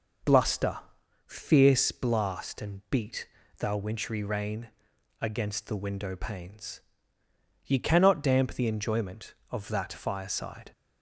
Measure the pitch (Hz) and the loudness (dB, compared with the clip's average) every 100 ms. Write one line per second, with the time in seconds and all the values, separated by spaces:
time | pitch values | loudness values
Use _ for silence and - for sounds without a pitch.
0 | _ _ - 135 - - 110 85 - _ | _ _ 4 4 4 -2 -2 -4 -16 _
1 | _ _ _ - - 143 135 135 - - | _ _ _ -18 4 8 8 6 0 -2
2 | 123 113 98 92 - - 104 98 _ 131 | 0 0 0 -4 -10 -10 -10 -10 _ -2
3 | 107 - - _ _ _ 107 104 104 110 | -2 -10 -14 _ _ _ -2 -2 -2 -4
4 | - 110 101 104 104 107 117 _ _ _ | -4 -4 -2 -2 -4 -6 -10 _ _ _
5 | _ _ 113 107 104 - - 104 101 98 | _ _ -4 -2 -4 -4 -4 -4 -2 -4
6 | 98 92 - 98 87 104 - - _ _ | -4 -4 -4 -6 -10 -14 -14 -16 _ _
7 | _ _ _ _ _ _ _ 135 - 170 | _ _ _ _ _ _ _ -2 4 6
8 | 190 185 139 131 131 - 120 107 107 110 | 6 4 2 2 2 0 0 0 0 -2
9 | 95 101 - - _ 113 101 107 90 - | -2 -8 -16 -20 _ -10 -4 -4 -4 -6
10 | - 98 95 - 98 92 - _ _ _ | -6 -4 -6 -6 -6 -12 -18 _ _ _